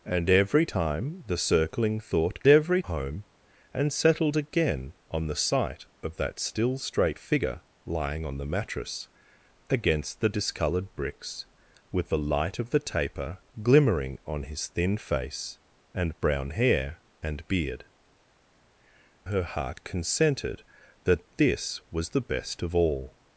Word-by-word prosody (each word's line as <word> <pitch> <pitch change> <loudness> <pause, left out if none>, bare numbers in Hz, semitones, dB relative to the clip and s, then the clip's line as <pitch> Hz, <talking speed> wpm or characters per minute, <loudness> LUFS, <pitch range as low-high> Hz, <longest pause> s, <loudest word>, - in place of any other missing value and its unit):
And 90 -1 0
every 100 - +6
time 105 - -2
the 90 - -1
circling 110 +9 +2
thought 95 -2 -1
every 155 +6 +8
home 80 - -5 0.5
and 140 +2 0
settled 155 0 +4
again 145 - 0 0.2
on 80 -1 -2
the 75 - -4
sight - - +1 0.2
of 80 0 -6
that - - -3
still 125 +4 0
straight - - 0
figure - - -1 0.2
lying 80 -1 -3
on 70 -2 -6
the 70 - -6
mattress, 75 - -4 0.6
against 75 +8 +1
the 110 - +4
discoloured 100 -3 -1
bricks, - - -6 0.5
with - - -1
the - - +1
light 75 +6 -1
of 120 0 -4
the 150 - +4
taper 90 - -3 0.2
glimmering 115 - +5
on 75 -2 -5
his 75 0 -5
thin 90 +4 0
face 65 - -4 0.4
and 85 -3 -3
brown 70 -1 +1
hair 85 - +2 0.2
and 80 +1 -6
beard; 85 -7 -2 1.4
her 95 -1 -1
heart 85 - -6
consented 125 - +1 0.4
that - - +2
this - - +2
was 80 +1 -3
the 140 - +2
best - - -4
of 85 0 -4
all. 75 -7 +1
90 Hz, 135 wpm, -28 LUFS, 75-120 Hz, 1.4 s, every